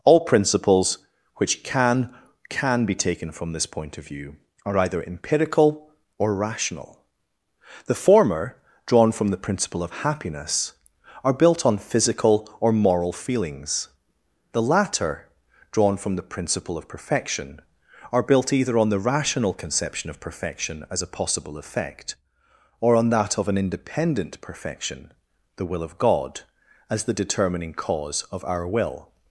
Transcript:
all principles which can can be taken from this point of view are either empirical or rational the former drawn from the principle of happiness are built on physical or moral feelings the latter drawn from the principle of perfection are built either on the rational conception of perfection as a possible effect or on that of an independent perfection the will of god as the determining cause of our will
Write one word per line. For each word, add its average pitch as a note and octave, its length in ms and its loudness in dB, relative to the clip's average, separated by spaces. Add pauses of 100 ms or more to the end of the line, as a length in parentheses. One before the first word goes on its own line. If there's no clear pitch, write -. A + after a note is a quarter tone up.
all D#3+ 180 8
principles G2 760 2 (360)
which - 280 -4
can B2 500 0 (360)
can B2 360 0
be F#2+ 100 0
taken E2+ 360 -4
from E2 220 -10
this D#2+ 120 -4
point - 320 -10
of D2 100 -16
view C#2+ 300 -14 (280)
are G2+ 120 -2
either F2+ 260 0
empirical D3+ 840 0 (280)
or G#2 180 0
rational F#2+ 680 -6 (800)
the B2 100 0
former A#2 640 4 (280)
drawn A2+ 260 6
from G#2+ 180 -2
the G2 80 -2
principle - 460 -4
of - 160 -10
happiness E2+ 760 -4 (500)
are C3+ 100 4
built E3 320 4
on A2 120 4
physical G#2+ 840 2
or A2+ 120 2
moral F2+ 420 2
feelings D#2 760 -6 (640)
the A#2 80 2
latter B2 680 0 (420)
drawn G2+ 260 2
from G2 180 -4
the F2+ 100 -8
principle F2 540 -6
of - 80 -16
perfection - 720 -6 (500)
are B2 120 2
built C3 280 4
either B2+ 280 2
on A2 100 4
the G2+ 100 0
rational A#2+ 540 -2
conception - 560 -6
of D2+ 100 -14
perfection D#2+ 680 -8
as F2+ 140 -6
a F2 100 -12
possible D2+ 460 -6
effect - 560 -8 (640)
or A#2 160 4
on A#2 160 2
that A2 260 0
of G2+ 100 0
an G2 100 0
independent G2 840 -4
perfection C#2+ 680 -12 (460)
the G2 80 -4
will E2+ 180 -6
of - 160 -12
god E2 420 0 (480)
as A2 140 -2
the A2+ 160 -2
determining F2+ 560 -2
cause D2+ 560 -4
of F#2 140 -10
our F2 220 -4
will F2+ 440 -2 (200)